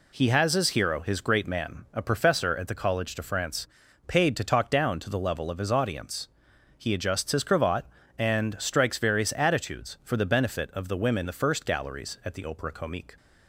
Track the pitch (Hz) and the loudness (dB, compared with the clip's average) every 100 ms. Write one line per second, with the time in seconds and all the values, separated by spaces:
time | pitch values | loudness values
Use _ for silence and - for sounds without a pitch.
0 | _ - 123 135 160 180 175 117 92 78 | _ 2 4 6 4 2 2 2 2 0
1 | 82 98 - 110 92 90 80 - - 117 | -2 -2 2 2 2 -4 -4 -10 -8 -8
2 | - 110 170 156 90 71 92 - 101 92 | -2 4 4 4 0 -2 -4 -2 0 0
3 | 87 - - 95 85 - - _ _ _ | -2 -8 -4 -4 -4 -8 -12 _ _ _
4 | - 175 170 110 104 123 - 139 151 82 | 0 2 4 0 2 2 4 2 2 -2
5 | 101 98 92 82 80 85 101 127 117 71 | -4 -2 -2 -2 -4 -4 0 0 0 -6
6 | 53 - - _ _ _ _ _ 117 95 | -10 -10 -12 _ _ _ _ _ -2 0
7 | 95 95 - 147 - 185 98 98 - - | 0 -2 0 -2 2 2 4 2 -4 -20
8 | _ - 113 110 107 101 - 147 127 - | _ -2 0 2 0 -4 -2 2 2 2
9 | 113 104 107 - 156 160 - 67 - - | 2 2 0 0 2 0 -4 -10 -12 -16
10 | - 117 95 120 123 - 73 95 92 92 | -4 -2 2 2 2 -2 -6 -6 -4 0
11 | 117 110 90 - 139 151 - 76 69 69 | 0 0 -2 -2 -2 0 -2 -2 -4 -8
12 | - - - 80 80 80 80 78 80 87 | -10 -10 -10 -8 -10 -8 -10 -8 -8 -8
13 | - - _ _ | -12 -20 _ _